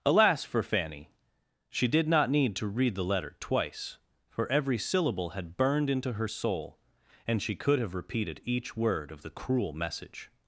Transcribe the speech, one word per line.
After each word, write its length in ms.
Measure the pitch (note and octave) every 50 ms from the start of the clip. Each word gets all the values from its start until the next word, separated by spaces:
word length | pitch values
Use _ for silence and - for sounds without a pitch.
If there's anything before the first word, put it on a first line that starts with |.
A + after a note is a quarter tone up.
| _
Alas 400 | - D#3 G3+ A3 G3 D#3+ C#3 -
for 200 | - - A#2 G2
Fanny! 480 | - - G2 E2+ D#2 D2+ C#2+ D2+ - _ _ _ _ _ _ _ _ _ _ _ _
She 180 | - - C3
did 200 | A#2+ B2+ D#3+ D#3+
not 240 | D3+ E3 D#3 C#3 A2+
need 240 | C#3 D3 C#3 A#2+ G2
to 100 | - A2+
read 300 | G#2 G2+ A#2 C3 B2 G2
the 80 | F#2+ F2+
letter 340 | F2+ G2 F#2 D2+ D2 - _
twice, 600 | - - C3 A#2+ E2+ D2+ - - - - - _ _ _ _ _ _ _
for 200 | _ - A2+ -
every 280 | C3 D3+ C3+ C3+ B2+ A2
syllable 520 | - - - F#3 E3+ C3+ G2 F2+ F2 E2+
had 240 | F2 G2 F2 E2 F2
burned 360 | - C3 C3+ C#3+ D3+ D3 C#3
into 220 | C#3 C3 B2+ C3+ A2+
her 140 | G#2 A2
soul, 540 | G#2 - - - A2+ F#2+ E2 D2+ D#2 - _ _ _ _ _ _ _ - _ _
and 160 | - A#2 G#2 -
she 140 | - G2+
could 240 | - - C#3 D3 C3
have 140 | A#2 F#2+ F2
repeated 440 | F2+ E2+ - - A#2 G#2 E2+ D2+ - -
each 320 | B2 B2 A#2+ A#2+ - -
word 340 | A2+ A2+ A2+ F#2+ D#2+ D2+ C#2+
of 120 | D2+ D2 -
the 60 | D#2+
cruel 440 | - - - - C3 B2+ G#2 E2 D2
message. 560 | D2+ E2 D#2+ - - - - - - - - _ _ _